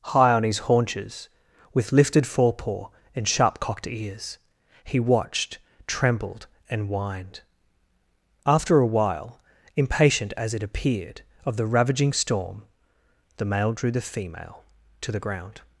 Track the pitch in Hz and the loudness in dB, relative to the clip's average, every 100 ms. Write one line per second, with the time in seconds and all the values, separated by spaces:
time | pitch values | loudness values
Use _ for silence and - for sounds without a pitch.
0 | - 139 127 117 110 104 - 120 117 98 | 0 4 6 4 2 -2 2 2 2 -6
1 | 104 - - _ _ _ _ 135 113 135 | -10 -16 -20 _ _ _ _ -2 2 4
2 | 143 151 127 - 120 113 - 98 98 _ | 6 4 2 2 2 2 -8 -8 -12 _
3 | _ - 107 - 120 - - 104 - 117 | _ -6 -2 2 2 2 -6 -6 -8 -8
4 | 107 98 - - _ _ _ _ - 131 | -10 -10 -14 -16 _ _ _ _ -2 0
5 | 117 120 - - - - _ _ - - | 4 4 2 -6 -8 -12 _ _ -10 0
6 | 127 113 98 - - _ _ 110 101 101 | 0 0 -6 -12 -20 _ _ -4 -2 -4
7 | 101 95 92 - _ _ _ _ _ _ | -4 -8 -12 -18 _ _ _ _ _ _
8 | _ _ _ _ 143 151 - 160 120 110 | _ _ _ _ 2 2 6 4 6 2
9 | 104 80 117 - _ _ _ - 135 - | 0 -2 -10 -18 _ _ _ -2 -2 4
10 | 147 - 104 - 110 110 104 - 143 110 | 4 4 -6 -6 -6 -4 -6 -4 -2 -2
11 | 87 - _ _ - 110 110 120 123 131 | -6 -16 _ _ -6 -2 2 2 2 2
12 | 143 - - 107 90 98 - _ _ _ | 0 0 -2 -4 -4 -14 -18 _ _ _
13 | _ _ _ - 101 101 107 113 123 123 | _ _ _ -6 -2 0 0 0 -2 -2
14 | - 117 92 80 82 - _ _ _ _ | -6 -8 -8 -12 -16 -18 _ _ _ _
15 | - 107 104 95 92 - _ _ | -6 -4 -4 -6 -10 -18 _ _